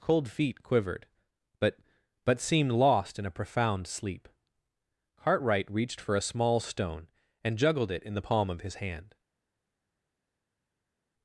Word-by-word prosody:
Cold 160 -6 +2
Feet 135 +2 -2
quivered, 115 -8 0 0.5
but - - +2 0.5
but 125 0 +4
seemed 145 0 +3
lost 120 -4 +4
in 105 - -6
a 95 - -5
profound 105 -1 -1
sleep. 95 0 -7 0.9
Cartwright 100 0 +2
reached 115 +4 -2
for 105 - -1
a 100 - +2
small 115 +2 +2
stone 80 -7 -5 0.3
and 110 0 -1
juggled 145 -3 +3
it - - -4
in 105 -1 -8
the 100 - -2
palm 105 0 +1
of 85 -2 -6
his 95 -3 -8
hand. 95 0 -8
110 Hz, 140 wpm, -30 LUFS, 95-120 Hz, 0.9 s, but